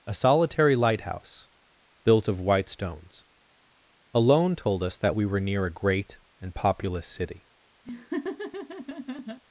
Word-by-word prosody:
A 110 - -5
solitary 150 +2 +4
lighthouse, 115 -4 -2 0.6
built 110 -2 +5
of 95 -4 -2
white 95 0 +2
stones, 90 -2 -11 0.9
alone 145 +10 +5
told 100 - -2
us 90 0 -4
that 105 +1 0
we 105 -1 0
were 100 0 -1
near 100 0 -2
a 90 - -4
great 95 +3 -2 0.2
and 95 -1 -12
populous 90 -2 -2
city. - - -9
100 Hz, 120 wpm, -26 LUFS, 95-115 Hz, 0.9 s, built